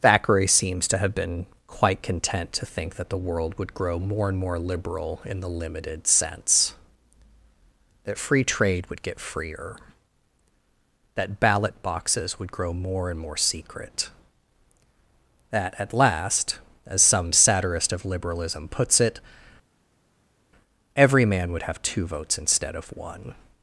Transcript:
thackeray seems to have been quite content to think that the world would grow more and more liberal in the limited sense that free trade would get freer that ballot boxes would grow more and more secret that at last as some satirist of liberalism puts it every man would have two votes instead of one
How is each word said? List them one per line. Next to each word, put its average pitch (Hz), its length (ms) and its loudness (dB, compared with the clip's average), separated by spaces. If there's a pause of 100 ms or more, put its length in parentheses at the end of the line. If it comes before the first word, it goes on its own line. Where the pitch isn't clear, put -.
thackeray 104 460 6
seems 92 400 2
to 98 100 0
have 98 160 0
been 87 320 -4 (220)
quite - 340 0
content 87 520 -4
to - 120 -6
think 80 300 -8
that - 140 -8
the 98 80 -4
world 85 400 -2
would - 160 -6
grow 87 260 -2
more 101 300 -2
and 95 80 0
more 90 220 -2
liberal 85 680 -4
in 98 160 -6
the 87 80 -6
limited 80 580 -6
sense - 680 2 (1300)
that 101 120 -6
free 135 260 2
trade 92 460 0
would - 140 -10
get - 160 -8
freer - 580 -8 (1400)
that 98 260 -4
ballot 104 440 2
boxes 87 560 -4
would 92 120 -8
grow 87 220 -4
more 90 380 -4
and 82 80 -6
more 80 180 -8
secret - 720 -4 (1400)
that 95 260 -2
at 101 160 -6
last 104 640 0 (300)
as - 160 2
some 87 280 4
satirist 90 640 4
of 90 100 -6
liberalism 85 640 -6
puts - 320 2
it 113 200 2 (1700)
every 135 320 8
man 90 260 0
would 85 120 -4
have - 180 -6
two - 240 -2
votes 78 320 -4
instead - 380 -2
of 80 140 -10
one - 440 -12 (280)